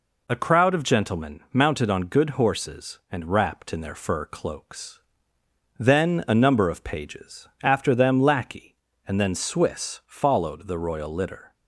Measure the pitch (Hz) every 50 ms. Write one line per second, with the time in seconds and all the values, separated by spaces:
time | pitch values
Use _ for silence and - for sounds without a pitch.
0 | _ _ _ _ _ - 123 - - - 165 170 180 185 185 170 131 - 131 110
1 | 98 - 95 82 78 76 73 - _ _ - 127 139 156 151 - 123 101 98 92
2 | 90 90 - 139 160 151 139 - 123 104 85 - - - 71 - - - - _
3 | _ _ - 90 80 85 92 107 101 82 73 _ - - - 82 80 76 73 -
4 | - - 90 78 73 _ - - - 85 76 71 _ _ - - - - - _
5 | _ _ _ _ _ _ _ _ _ _ _ _ _ _ _ - 107 120 139 147
6 | 160 175 175 170 - - 110 113 127 139 139 110 98 85 78 - _ - - 78
7 | 73 73 - - - _ - - - _ _ _ - 139 135 135 - 147 127 117
8 | 127 131 131 131 131 143 147 131 - _ - - - _ _ _ _ _ _ _
9 | _ - 98 98 104 95 90 - - - - 175 170 - - - - - - -
10 | _ _ - - - 143 131 101 85 78 71 80 90 92 90 82 85 85 80 78
11 | 76 76 80 87 95 - - - - - _ _ _